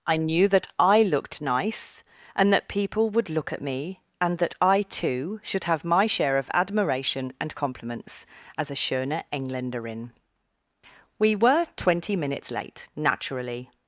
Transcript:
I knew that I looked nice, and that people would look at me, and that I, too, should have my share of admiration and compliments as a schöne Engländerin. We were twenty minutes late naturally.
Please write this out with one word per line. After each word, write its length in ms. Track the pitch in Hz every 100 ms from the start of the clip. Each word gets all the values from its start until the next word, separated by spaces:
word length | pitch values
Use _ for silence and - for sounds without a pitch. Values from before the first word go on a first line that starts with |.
| -
I 100 | 160
knew 300 | 160 160 196
that 200 | 190 - -
I 240 | 180 214
looked 380 | 208 151 - -
nice, 600 | 147 127 190 - - - _ _ -
and 160 | - 196
that 160 | 202 -
people 420 | 202 202 214 220
would 200 | 214 190
look 240 | 156 -
at 80 | -
me, 400 | 139 131 160 190 _ _
and 180 | 175 175
that 160 | 180 -
I, 220 | 185 196
too, 580 | 202 - 160 127 151 214
should 220 | - 190
have 200 | - 160
my 220 | 170 175 214
share 300 | - 143 135
of 140 | 135
admiration 800 | 165 190 208 180 131 135 139 131 -
and 160 | 156
compliments 720 | - 135 127 117 117 - - - - - -
as 140 | 147
a 40 |
schöne 480 | 139 - 131 131 151 -
Engländerin. 800 | 139 131 131 127 120 117 113 120 _ _ _ _ _ _ _ - - _ _
We 160 | 214
were 320 | 208 233 302 339
twenty 400 | - - 170 -
minutes 360 | 196 143 139 -
late 360 | 113 - - -
naturally. 760 | - 151 - - 127 123 120 123 _